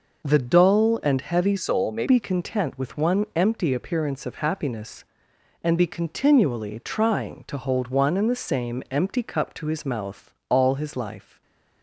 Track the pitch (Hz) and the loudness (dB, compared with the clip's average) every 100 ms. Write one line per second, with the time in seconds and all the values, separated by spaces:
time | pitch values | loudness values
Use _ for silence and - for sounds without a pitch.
0 | _ _ 139 147 123 170 185 208 220 226 | _ _ 0 0 4 6 6 4 2 2
1 | 147 131 - 175 185 196 - 98 101 110 | 2 0 0 0 2 0 0 0 0 -2
2 | 123 254 - 180 - 220 151 - 131 - | 2 2 2 -4 -2 -4 -4 -4 -8 -2
3 | 160 190 208 160 202 220 151 123 - 165 | 0 0 -2 0 0 0 -2 -2 -2 -2
4 | 151 135 127 - 151 190 143 113 107 - | -2 -4 -8 -4 -4 -2 -4 -6 -10 -16
5 | - _ _ _ _ _ 170 170 175 - | -20 _ _ _ _ _ 0 2 0 -2
6 | 170 - 285 285 160 120 104 110 - - | -6 0 4 6 4 0 -6 -8 -8 -2
7 | 226 170 104 - - 135 135 127 120 135 | 0 0 -4 -10 -8 -6 -2 -2 0 2
8 | 139 185 220 247 - 135 120 123 - 139 | 2 2 0 -2 -2 -2 -2 -6 -4 -2
9 | 185 - - 160 - - 151 160 139 117 | 0 -2 -4 -4 -4 -6 -6 -4 -4 -4
10 | 98 - _ _ _ 131 127 135 151 131 | -6 -10 _ _ _ 2 4 2 -4 -6
11 | 107 104 _ _ _ _ _ _ | -6 -10 _ _ _ _ _ _